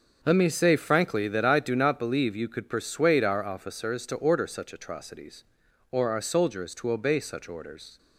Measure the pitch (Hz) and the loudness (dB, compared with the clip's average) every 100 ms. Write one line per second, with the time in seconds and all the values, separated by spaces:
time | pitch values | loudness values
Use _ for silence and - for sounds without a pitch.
0 | _ _ 147 185 175 - 175 156 - 156 | _ _ 2 4 4 4 4 4 4 2
1 | 175 110 104 107 117 147 131 127 143 139 | 4 0 0 2 4 2 2 2 2 2
2 | 120 139 123 101 113 - - 117 - - | -2 0 0 -2 -6 -6 -6 -6 -6 2
3 | 165 151 104 101 101 92 98 - 113 120 | 4 4 2 0 -4 -8 -10 -8 -6 -6
4 | - 127 147 165 92 - 90 - - 80 | -8 -2 0 0 -2 -8 -12 -14 -12 -12
5 | - - 76 - _ _ _ _ _ 127 | -12 -16 -18 -20 _ _ _ _ _ 0
6 | 123 110 - 170 170 98 85 - 120 117 | 0 -2 0 2 2 -2 -10 -6 -2 0
7 | 131 151 - 82 - 85 73 78 - - | 0 0 -2 -12 -10 -12 -12 -16 -18 -20
8 | _ | _